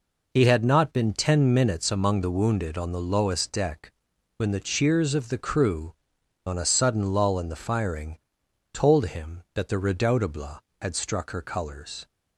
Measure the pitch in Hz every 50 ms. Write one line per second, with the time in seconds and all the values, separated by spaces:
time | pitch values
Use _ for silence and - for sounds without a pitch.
0 | _ _ _ _ _ _ _ 131 127 120 123 113 110 123 139 156 160 - _ 127
1 | 117 110 98 - - - 151 151 143 127 123 127 131 110 87 82 - - 107 98
2 | 95 101 104 101 90 90 90 95 104 113 110 98 87 80 78 90 87 87 90 90
3 | 87 90 98 104 107 98 90 - - - - 104 98 85 80 _ - - _ _
4 | _ _ _ _ _ _ _ _ 113 104 98 95 - - - - 143 147 160 165
5 | 160 143 139 151 123 - 131 117 - - - 151 139 107 85 80 80 85 - _
6 | _ _ _ _ _ _ _ _ _ 92 90 87 87 - - - 127 127 110 107
7 | 101 95 95 101 104 101 95 90 85 82 78 - - - 117 117 110 95 82 76
8 | 76 78 82 _ _ _ _ _ _ _ _ _ _ _ - - - 143 156 151
9 | 113 92 - 87 78 80 85 87 - _ _ 107 95 - 107 95 92 98 95 87
10 | 117 117 123 123 107 85 76 76 71 71 76 - _ _ _ _ - 98 - -
11 | - - 110 92 - - - 90 - - - 95 85 73 69 71 - - - -
12 | - _ _ _ _ _ _